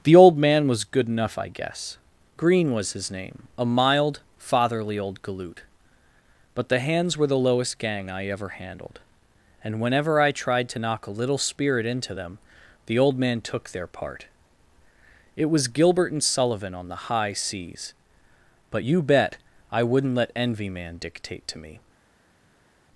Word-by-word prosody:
The 155 Hz, +4 st, +9 dB
old 180 Hz, -1 st, +13 dB
man 150 Hz, 0 st, +4 dB
was 120 Hz, -5 st, +1 dB
good 125 Hz, +4 st, -1 dB
enough, 115 Hz, -2 st, -3 dB
I -, -, -5 dB
guess; -, -, -9 dB, 0.4 s
Green 170 Hz, -3 st, +3 dB
was 105 Hz, -6 st, -2 dB
his 95 Hz, 0 st, -6 dB
name; 95 Hz, 0 st, -12 dB
a 125 Hz, -, -2 dB
mild, 135 Hz, +4 st, +3 dB, 0.2 s
fatherly 115 Hz, -3 st, -1 dB
old 100 Hz, -1 st, -7 dB
galoot. 95 Hz, -4 st, -11 dB, 0.9 s
But 125 Hz, -, -5 dB
the 125 Hz, -, +3 dB
hands 165 Hz, +4 st, -1 dB
were 150 Hz, -, +3 dB
the 140 Hz, -1 st, +1 dB
lowest 125 Hz, -1 st, +1 dB
gang 105 Hz, -4 st, -5 dB
I 95 Hz, +1 st, -7 dB
ever 100 Hz, -1 st, -7 dB
handled; -, -, -15 dB, 0.6 s
and 110 Hz, 0 st, -6 dB
whenever 145 Hz, +6 st, +2 dB
I 145 Hz, -1 st, +5 dB
tried 125 Hz, -2 st, -1 dB
to 125 Hz, -, -7 dB
knock 115 Hz, -2 st, -5 dB
a 100 Hz, +3 st, -10 dB
little 135 Hz, +4 st, -1 dB
spirit 135 Hz, -3 st, 0 dB
into 120 Hz, -4 st, -5 dB
them, 95 Hz, 0 st, -11 dB, 0.5 s
the 115 Hz, +2 st, -1 dB
old 135 Hz, -1 st, +4 dB
man 125 Hz, -3 st, 0 dB
took -, -, -8 dB
their -, -, -8 dB
part! -, -, -12 dB, 1.1 s
It 155 Hz, -, 0 dB
was 150 Hz, -4 st, +2 dB
Gilbert 170 Hz, +7 st, +3 dB
and 150 Hz, -2 st, -3 dB
Sullivan 110 Hz, -8 st, +1 dB
on 90 Hz, 0 st, -13 dB
the 85 Hz, -, -11 dB
high 110 Hz, -4 st, -1 dB
seas; 95 Hz, -3 st, -6 dB, 0.7 s
but -, -, -4 dB
you 160 Hz, +10 st, +2 dB
bet 140 Hz, -3 st, +3 dB, 0.3 s
I 115 Hz, +2 st, +1 dB
wouldn't 130 Hz, +1 st, +1 dB
let 120 Hz, -1 st, 0 dB
envy 115 Hz, -4 st, -3 dB
man 85 Hz, -2 st, -11 dB
dictate -, -, -12 dB
to -, -, -8 dB
me. 80 Hz, -1 st, -20 dB
120 Hz, 165 wpm, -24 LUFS, 105-140 Hz, 1.1 s, old